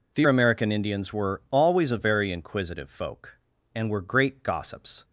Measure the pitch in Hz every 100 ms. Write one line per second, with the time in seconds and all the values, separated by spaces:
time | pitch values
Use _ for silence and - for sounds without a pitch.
0 | _ - 151 127 120 110 107 107 104 101
1 | 98 107 98 98 _ 135 165 180 147 113
2 | 107 104 101 87 - 104 85 85 69 -
3 | 87 - - _ _ _ _ 113 113 104
4 | 90 127 135 - - 82 - - - -
5 | _